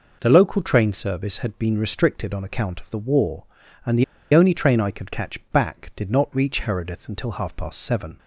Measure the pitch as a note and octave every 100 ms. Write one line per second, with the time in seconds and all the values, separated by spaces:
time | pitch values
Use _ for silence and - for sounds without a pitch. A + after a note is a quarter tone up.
0 | _ _ A#2+ D3+ G3 G3+ - B2+ A2 G2
1 | G2+ F2+ G#2 - A#2 - A2 G#2+ G#2+ -
2 | D#3+ - G2+ G2 G2 - G2+ F2 - A2
3 | A2+ C#3+ F2+ C#2+ - _ - _ - A#2
4 | B2+ _ _ D3+ F#3 E3+ D3 A#2+ G2+ -
5 | F#2+ - F#2+ - _ D3 G2 - - -
6 | G2 B2 C#3+ C3 C#3 - - F#2 E2+ F2
7 | - C#3 A#2+ - F#2 - D2+ - - A#2
8 | E2 -